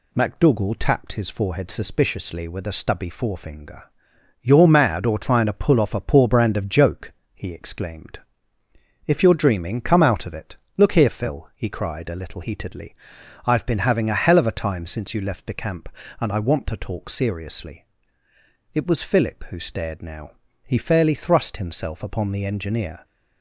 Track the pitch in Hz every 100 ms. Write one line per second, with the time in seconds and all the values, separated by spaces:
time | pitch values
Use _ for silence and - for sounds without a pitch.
0 | _ 127 117 - 165 107 95 113 - 123
1 | - - 95 - 98 85 92 - 110 -
2 | 143 101 - 85 85 90 98 - - 95
3 | 87 - 113 90 80 76 71 - - _
4 | _ _ _ _ 117 143 170 151 120 82
5 | 113 107 - 123 107 - - 123 107 101
6 | - 143 123 120 117 101 98 - 135 -
7 | - _ _ _ 92 82 - - 87 80
8 | - - _ _ _ _ _ _ _ _
9 | - 147 180 165 147 101 85 117 - 175
10 | 147 107 90 80 - - _ - 202 170
11 | 131 - 80 71 - _ 107 - 92 78
12 | 82 87 92 - - 104 98 - 85 _
13 | - - - - - 120 - 110 117 113
14 | 110 104 - 175 117 - 104 90 87 -
15 | 98 110 98 92 - 104 107 90 - -
16 | - - 110 107 104 147 - 107 - 90
17 | - - 123 85 78 - 76 - _ _
18 | _ _ _ _ _ _ _ 151 143 170
19 | - 190 95 - - 87 - - 82 80
20 | 85 78 76 _ _ _ - 120 - 165
21 | 160 147 - 170 - - 90 - 85 78
22 | 101 110 104 101 98 104 101 113 87 80
23 | _ _ _ _